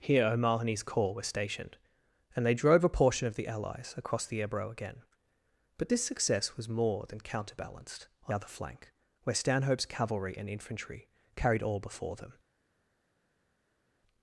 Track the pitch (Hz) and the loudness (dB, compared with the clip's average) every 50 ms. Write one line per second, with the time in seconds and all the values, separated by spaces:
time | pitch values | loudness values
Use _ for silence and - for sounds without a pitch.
0 | - - 143 127 117 110 117 120 120 117 113 113 117 117 110 101 - - - 120 | 4 6 4 6 6 4 2 4 4 4 4 2 2 0 -2 -2 -4 -2 0 2
1 | 104 95 101 110 - - - 104 104 101 - - 90 90 - _ _ _ _ _ | 2 2 0 -4 -6 -4 -2 -2 -2 -2 -4 -8 -8 -14 -16 _ _ _ _ _
2 | _ _ _ _ _ _ - 127 120 117 120 120 - 147 165 170 170 170 - - | _ _ _ _ _ _ -2 2 4 4 4 6 8 8 8 8 8 4 6 6
3 | 139 127 - - 135 117 107 - - - 113 107 101 95 - - 120 - - - | 6 6 6 4 -2 -4 -4 -4 -6 -4 -4 -4 -4 -6 -6 -8 -10 -10 -12 -10
4 | - - - 117 - - 113 107 104 101 104 101 101 101 117 - 101 - - 123 | -4 -4 -4 -4 -4 -4 -4 -4 -4 -2 -4 -4 -4 -6 -8 -10 -10 -10 -10 -14
5 | - _ _ _ _ _ _ _ _ _ _ _ _ _ _ - 247 - 247 233 | -20 _ _ _ _ _ _ _ _ _ _ _ _ _ _ -6 0 2 2 0
6 | - - 262 - - - 120 101 - - - - 110 113 113 113 117 113 101 101 | 2 -4 -2 -2 2 2 2 2 2 -2 -6 -8 -6 -4 0 0 2 2 0 -2
7 | 107 - 104 107 - - - 113 104 - - - 90 - - - 67 - - - | -6 -10 -12 -12 -8 -6 -6 -6 -6 -6 -10 -10 -10 -10 -12 -16 -14 -14 -14 -16
8 | - _ _ _ _ - - 101 92 - - - - 67 60 - - - _ _ | -16 _ _ _ _ -4 -4 -4 -4 -8 -10 -10 -10 -10 -10 -14 -20 -20 _ _
9 | _ _ _ _ _ 120 120 - - 139 131 135 139 139 135 127 - - - - | _ _ _ _ _ -2 -2 0 2 2 2 2 2 2 2 0 0 -6 -2 -2
10 | 117 110 113 101 95 95 - - 98 101 104 104 - - 117 104 - - - - | -2 0 0 -2 -2 -4 -6 -6 -6 -6 -8 -8 -8 -8 -8 -8 -8 -10 -12 -14
11 | - _ _ _ _ _ _ - - 123 113 110 107 110 104 98 101 - - - | -16 _ _ _ _ _ _ 0 2 4 4 4 2 0 -2 -2 -4 -8 -10 -8
12 | - 87 87 - - - - _ _ _ _ _ _ _ _ _ _ _ _ _ | -6 -6 -6 -8 -12 -18 -18 _ _ _ _ _ _ _ _ _ _ _ _ _
13 | _ _ _ _ _ _ _ _ _ _ _ _ _ _ _ _ _ _ _ _ | _ _ _ _ _ _ _ _ _ _ _ _ _ _ _ _ _ _ _ _
14 | _ _ _ _ | _ _ _ _